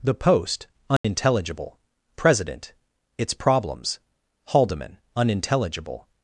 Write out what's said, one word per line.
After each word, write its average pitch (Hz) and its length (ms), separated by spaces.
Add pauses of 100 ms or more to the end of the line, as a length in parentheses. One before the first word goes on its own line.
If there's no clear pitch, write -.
The 127 120
Post - 500 (240)
(unintelligible) 98 880 (400)
President. - 580 (420)
its 120 160
problems 92 680 (460)
Haldeman. 87 540 (160)
(unintelligible.) 98 960 (140)